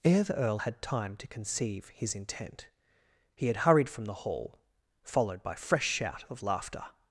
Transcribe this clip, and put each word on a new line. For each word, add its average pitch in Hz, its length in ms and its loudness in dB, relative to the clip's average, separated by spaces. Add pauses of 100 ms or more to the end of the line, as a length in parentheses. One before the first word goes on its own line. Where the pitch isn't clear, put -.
Ere 185 200 6
the - 140 -2
earl 107 240 2
had - 260 -4
time 104 340 -4
to - 100 -14
conceive 107 640 -4
his - 260 -6
intent, - 540 -10 (680)
he 131 120 -2
had 113 100 0
hurried 156 320 6
from 113 160 -8
the 104 80 -4
hall, - 460 -6 (440)
followed 101 400 0
by 95 120 -6
fresh - 320 2
shout - 420 -4
of 123 140 -10
laughter. 98 420 -2 (260)